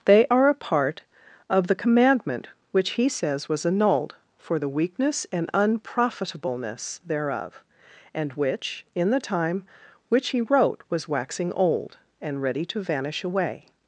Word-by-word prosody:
They 205 +3 +9
are 255 +3 +6
a 290 - +3
part - - -1 0.5
of 190 -1 +3
the 195 - +3
commandment 235 - +4 0.2
which 190 -1 +2
he 240 +2 +2
says 145 - -2
was 155 +1 -2
annulled 200 +4 +2 0.2
for 165 -2 -2
the 145 -1 -3
weakness 180 - -1
and 170 -2 -2
unprofitableness 195 - -1
thereof, 150 -4 -4 0.5
and 150 -3 -3
which, 135 0 -3
in 175 +2 +1
the 270 +3 +3
time 180 -3 -2 0.4
which 250 +3 +2
he 250 -3 0
wrote, 260 +2 +3
was 170 -1 -3
waxing 150 +5 -3
old, 185 -3 0 0.2
and 140 -3 -5
ready 135 +5 -2
to 210 +4 -4
vanish 150 -4 -3
away. 180 -2 -2
180 Hz, 145 wpm, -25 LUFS, 150-225 Hz, 0.5 s, They